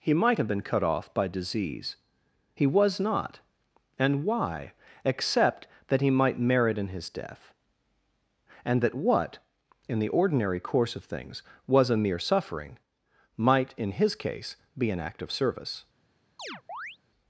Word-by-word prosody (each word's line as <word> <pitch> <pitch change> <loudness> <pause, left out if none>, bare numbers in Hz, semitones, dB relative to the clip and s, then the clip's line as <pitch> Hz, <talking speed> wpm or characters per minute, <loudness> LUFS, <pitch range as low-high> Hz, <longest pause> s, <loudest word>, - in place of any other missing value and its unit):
He 150 - +3
might 235 +7 +4
have 110 - 0
been 100 -1 -2
cut - - -1
off - - -1
by 100 - +1
disease; 90 -1 -5 0.6
he 145 - +2
was 195 +6 +4
not; 210 0 -2 0.6
and 140 +2 +2
why, 85 - -2 0.3
except - - +2 0.2
that 135 -1 +3
he 140 0 +3
might 130 -2 +3
merit 120 -3 +3
in 100 -1 -3
his 90 -2 -8
death, - - -13 1.1
and 125 0 +2
that 120 -1 +1
what, - - +1 0.5
in 110 - -1
the 105 - 0
ordinary 115 - +1
course 120 -1 0
of - - -10
things, - - -10 0.2
was 130 -1 +6
a 115 - +3
mere 100 -5 0
suffering, 85 - -2 0.6
might 130 +3 +3
in 105 -4 -4
his 210 - +2
case - - -7 0.2
be 115 - 0
an 90 -5 -3
act 75 - -9
of - - -7
service? - - -3
120 Hz, 150 wpm, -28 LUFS, 100-140 Hz, 1.1 s, was